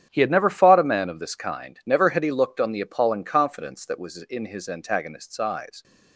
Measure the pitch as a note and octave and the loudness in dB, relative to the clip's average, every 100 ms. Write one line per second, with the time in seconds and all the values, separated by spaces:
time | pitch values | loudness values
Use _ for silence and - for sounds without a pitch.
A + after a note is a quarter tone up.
0 | _ - B2+ F3+ G3 - F#3 F#3 D3 G2+ | _ 0 2 4 2 6 8 8 6 0
1 | F#2 D#2+ D#2+ - G#2 C#2 C2 - - C#3 | -2 -6 -10 -8 -8 -8 -12 -16 -2 2
2 | D#3+ E3+ D3+ C3 B2+ - A2+ G#2+ F#2+ - | 2 0 -2 0 -2 0 -4 -4 -6 0
3 | A#2 G#2+ F2+ D3+ C#3+ - D2+ C2 - D2 | 0 0 0 0 0 -4 -14 -14 -10 -8
4 | F2 F2 - B2 A2 G2 F#2 E2+ - G2+ | -8 -14 -10 -10 -8 -10 -10 -12 -4 -4
5 | D#2 C#2+ - - A2 F2+ - - _ _ | -4 -16 -16 -6 -6 -6 -12 -20 _ _
6 | _ | _